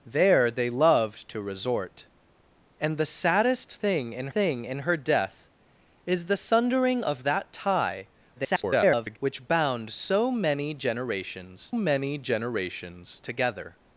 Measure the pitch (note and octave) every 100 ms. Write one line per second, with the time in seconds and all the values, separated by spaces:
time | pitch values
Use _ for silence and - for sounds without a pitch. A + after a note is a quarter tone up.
0 | - C3+ F#3+ D#3 A#2+ A#2 A#2+ B2 D#3+ C#3
1 | A2 - - A2 G2+ F#2+ B2+ A#2 F#2 -
2 | - _ _ _ _ _ _ _ D#3 D3+
3 | D#3 - F3 F#3 A#3+ B3+ - - G#3 F3
4 | A#2+ A2+ C3+ G#3 G3 B2 A#2 C3+ C#3 E3
5 | C3 C3+ G2 - - _ _ _ _ _
6 | - F3+ E3+ G3+ - A3+ A#3+ C4 B3+ B3+
7 | D3 C3+ C3 E3+ - - G3 F#3+ G2+ F#2+
8 | G2 _ _ - C3+ F#3 G2+ A#2+ G3 A#2+
9 | A2+ A2 C3+ - B2 E3+ D3 B2 G#2+ -
10 | - G3 B3 B3 E3+ C#3+ D3 D3 B2+ A#2
11 | B2+ G2 - F#2 F#2 F#2 - A#3+ F#3 C#3
12 | C#3 D3 B2+ A2 A#2+ A2 F#2 - F2+ F2
13 | F2 - - B2 B2 F#2+ E2+ - _